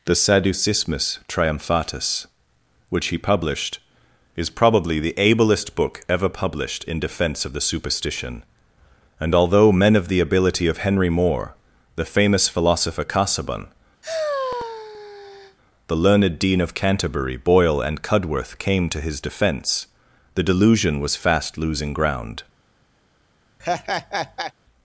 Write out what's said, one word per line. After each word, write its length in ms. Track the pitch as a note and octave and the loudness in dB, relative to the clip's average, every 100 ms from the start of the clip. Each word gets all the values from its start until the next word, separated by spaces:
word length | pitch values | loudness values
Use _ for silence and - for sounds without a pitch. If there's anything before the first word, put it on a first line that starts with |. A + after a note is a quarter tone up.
"The 100 | - | 0
Sadducismus 1040 | F2 F#2+ G2 F#2+ F2+ - G2+ - C#2+ - - - | 0 4 4 2 -2 -2 -2 -4 -4 -6 -8 -8
Triumphatus," 960 | - D#2+ D2 - E2 D#2+ C#2 - - - _ _ _ _ _ _ | -2 -2 -2 -2 -2 -2 -8 -6 -8 -10 _ _ _ _ _ _
which 200 | F2 - | -4 -4
he 100 | E2+ | -4
published, 580 | - G2+ D#2+ C#2 - - _ _ _ _ _ | 0 0 0 -4 -8 -12 _ _ _ _ _
is 140 | - E2 | -8 -8
probably 500 | - A#2 G#2 E2 D#2 | 2 4 4 2 0
the 140 | D#2+ | -2
ablest 600 | - G#2 A2+ A2 G2+ - | 2 2 4 4 2 0
book 260 | - - - - | -2 -4 -4 -2
ever 180 | F2+ F#2 | 0 0
published 560 | - F#2 D#2 C2 - | -2 -6 -4 -6 -8
in 140 | - E2 | -6 -4
defense 460 | D#2+ - E2+ C#2+ | -4 -2 -2 -2
of 80 | - | -6
the 80 | C#2+ | -4
superstition, 800 | - D#2+ D2 - D2+ - B1 A#1+ - _ _ _ _ _ _ _ | -4 -4 -4 -4 -4 -6 -10 -12 -16 _ _ _ _ _ _ _
and 160 | D#2+ | 2
although 360 | F2 F2 G2+ G#2+ | 4 6 6 6
men 240 | F#2 G2+ | 6 6
of 120 | G#2+ F2 | 4 2
the 120 | F#2 | 0
ability 460 | D#2+ F#2 F#2 - | 2 2 2 2
of 140 | E2+ D#2 | -2 0
Henry 320 | G2+ G2 F2+ | -2 0 2
More, 440 | E2+ F2+ C2+ G#1 - _ _ _ - | 2 0 0 -6 -16 _ _ _ -8
the 80 | |
famous 440 | D#2+ G2+ G#2 G2 - | -2 2 4 2 0
philosopher 540 | F2+ E2+ E2+ - E2 | 2 2 2 -2 -4
Casaubon, 640 | D2+ G2 G2 - - A1 G1+ _ _ _ - E5 D5+ C#5 C5 B4 A#4 A4+ G#4+ G#4+ G#4 G4+ G4+ G4+ - _ _ _ - | -4 -2 0 -2 -6 -8 -12 _ _ _ -8 -6 -4 -4 -6 -8 -10 -14 -16 -18 -18 -18 -20 -20 -20 _ _ _ -6
the 100 | D#2+ | 2
learned 420 | F#2 G2+ F#2+ D#2 | 4 4 4 2
Dean 220 | F#2+ F#2 | 2 2
of 140 | E2+ | 0
Canterbury, 640 | - G2 F#2+ E2 C#2+ C2 B1+ | -2 0 0 -2 -4 -6 -2
Boyle 420 | F2 F2+ E2+ D2 | 4 6 6 2
and 220 | B1+ D#2 | -2 -6
Cudworth, 560 | - G#2+ F2 C#2 A#1+ - | 0 0 0 -4 -6 -6
came 320 | - G2 E2+ | 0 0 0
to 100 | D#2+ | -2
his 180 | D#2 D2 | -4 -6
defense, 680 | D2 - G#2 C2+ - - - _ _ _ _ | -8 -2 -2 0 -4 -6 -8 _ _ _ _
the 80 | - | -2
delusion 580 | E2+ F#2 G#2+ A2 F2+ D2 | 0 4 6 4 2 0
was 160 | C#2+ - | -4 -2
fast 400 | F2 D#2 - - | 0 0 -2 -6
losing 380 | D#2+ D2 D2 | -4 -2 -4
ground. 480 | C#2+ D2+ C2 A1+ - - _ _ _ _ _ _ _ _ _ _ _ - F3+ - F#3 - G3 C#3+ - E3 _ _ _ | -2 -2 -2 -10 -14 -18 _ _ _ _ _ _ _ _ _ _ _ -6 -6 -4 -6 -6 -8 -8 -8 -12 _ _ _